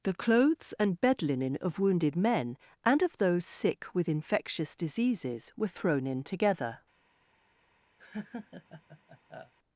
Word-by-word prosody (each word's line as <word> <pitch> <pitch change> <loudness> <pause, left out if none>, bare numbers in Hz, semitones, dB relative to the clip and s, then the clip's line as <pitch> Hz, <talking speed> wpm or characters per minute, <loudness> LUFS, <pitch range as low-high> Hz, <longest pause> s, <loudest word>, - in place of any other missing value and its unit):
The 190 -2 -1
clothes 245 - +3
and 200 -4 +1
bed 255 +2 +3
linen 135 -2 -1
of 180 -2 -4
wounded 175 -6 +2
men 180 - +1 0.3
and 275 +8 +5
of 360 - 0
those 175 -3 +2
sick - - -2
with 175 -2 -1
infectious 155 0 -2
diseases 165 - -3
were 215 0 -1
thrown 160 -7 -1
in 130 0 -4
together. 175 - -1
175 Hz, 115 wpm, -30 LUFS, 145-215 Hz, 0.3 s, and